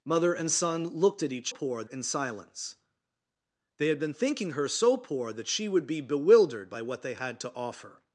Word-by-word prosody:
Mother 170 +1 +3
and 165 -2 -4
son 165 +1 +2
looked 190 +4 +2
at 150 -3 -2
each 125 -1 -4
poor 125 -6 -5
in 130 +4 -11
silence. 125 - -5 1.0
They 150 - +1
had 155 -2 +1
been 155 -2 -3
thinking 245 - -2
her 145 -1 -2
so 245 - +4
poor 130 - -6
that 115 0 -11
she 215 0 0
would 185 -4 +1
be 155 -1 -4
bewildered 145 - +5
by 100 +3 -9
what 125 +1 -7
they - - -6
had 130 -2 -7
to 125 - -7
offer. 120 -2 -10
150 Hz, 200 wpm, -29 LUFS, 125-175 Hz, 1.0 s, bewildered